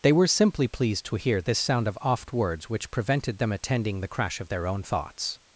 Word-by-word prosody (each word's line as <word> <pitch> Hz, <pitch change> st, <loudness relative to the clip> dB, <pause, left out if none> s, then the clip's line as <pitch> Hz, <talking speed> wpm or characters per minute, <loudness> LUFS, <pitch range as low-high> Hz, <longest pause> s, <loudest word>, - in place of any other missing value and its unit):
They 140 Hz, -, +8 dB
were 180 Hz, +5 st, +7 dB
simply 170 Hz, -7 st, +5 dB
pleased 110 Hz, -7 st, -1 dB
to -, -, -4 dB
hear 110 Hz, -3 st, +1 dB
this 120 Hz, +1 st, +1 dB
sound 120 Hz, -5 st, +2 dB
of 105 Hz, -, -3 dB
oft 125 Hz, -3 st, -1 dB
words 85 Hz, -10 st, -2 dB
which 110 Hz, -1 st, -4 dB
prevented 130 Hz, -2 st, -1 dB
them 110 Hz, +2 st, 0 dB
attending 105 Hz, -2 st, -2 dB
the 95 Hz, -, -5 dB
crash -, -, -3 dB
of -, -, -9 dB
their 90 Hz, -1 st, -4 dB
own 95 Hz, +2 st, -3 dB
thoughts. -, -, -4 dB
115 Hz, 225 wpm, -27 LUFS, 100-135 Hz, -, They